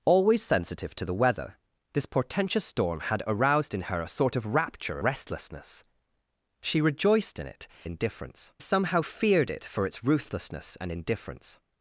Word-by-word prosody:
Always 190 +6 +6
sensitive 95 - +1
to - - -4
the 90 - -3
weather, 125 +5 +1 0.3
this 145 -1 0
portentous 190 - 0
storm 85 -3 -1
had - - -1
aroused 140 +5 +3
in 100 - -3
her 90 -1 -3
a 80 - -7
sort 130 - +2
of 110 -4 -3
rapture - - -1
restlessness: - - -2 0.8
she 160 - +1
rejoiced 195 - +3
in 75 - -8
it, 70 - -10 0.2
indifference 85 0 -5
somehow 180 -4 +3
feared 185 - +2
it - - -8
for 100 -2 -2
its 105 - -6
ruthlessness 145 +1 0
and 90 0 -6
indifference. 85 0 -4
135 Hz, 150 wpm, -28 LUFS, -, 0.8 s, Always